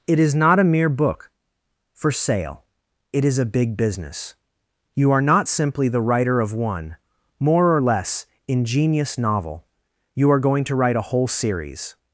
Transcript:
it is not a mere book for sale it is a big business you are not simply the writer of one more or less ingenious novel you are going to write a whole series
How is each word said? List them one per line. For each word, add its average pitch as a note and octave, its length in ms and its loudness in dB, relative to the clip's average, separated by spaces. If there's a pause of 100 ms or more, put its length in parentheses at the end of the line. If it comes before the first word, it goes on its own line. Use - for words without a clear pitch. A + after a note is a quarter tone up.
it D#3+ 120 2
is D#3 140 4
not D#3+ 260 4
a G3 40 4
mere D#3+ 260 2
book C3+ 420 -2 (600)
for - 180 -2
sale F2+ 540 -4 (480)
it C#3 100 0
is C3+ 140 2
a C3 80 0
big A#2 320 -2
business F#2+ 580 -6 (600)
you C#3 160 2
are C3+ 100 2
not D#3 260 2
simply C#3+ 420 -2
the A#2+ 120 0
writer B2 400 0
of G#2+ 140 -4
one F2+ 420 -6 (420)
more E3 360 2
or D3 80 2
less A2+ 440 -2 (220)
ingenious C#3 680 0
novel G2 480 -4 (500)
you C#3 160 4
are C#3+ 100 4
going C#3 240 0
to C#3 100 -4
write B2 220 2
a A2 60 0
whole B2+ 260 0
series E2+ 680 -6 (180)